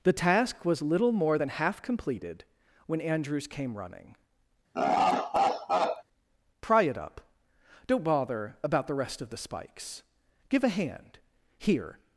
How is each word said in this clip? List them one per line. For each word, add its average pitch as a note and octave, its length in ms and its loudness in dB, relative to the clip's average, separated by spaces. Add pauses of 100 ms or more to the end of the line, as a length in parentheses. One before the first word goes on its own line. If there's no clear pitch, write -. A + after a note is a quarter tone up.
The F3+ 100 6
task F#3 520 2
was E3+ 160 2
little F3+ 300 2
more D#3 260 2
than D3 140 0
half D#3+ 340 -2
completed G2 600 -6 (420)
when D#3+ 140 -2
Andrews D3+ 480 -2
came B2+ 280 -8
running. F#2 380 -14 (2500)
"Pry A3 220 4
it C3 140 0
up - 240 -12 (680)
don't B3 160 2
bother B2+ 580 0
about D3 240 0
the D3 80 -4
rest C3+ 260 -4
of C3 80 -10
the - 80 -12
spikes. - 640 -12 (460)
Give C4 140 4
a C4 60 4
hand, E3+ 500 -4 (380)
here." A#2+ 420 0 (180)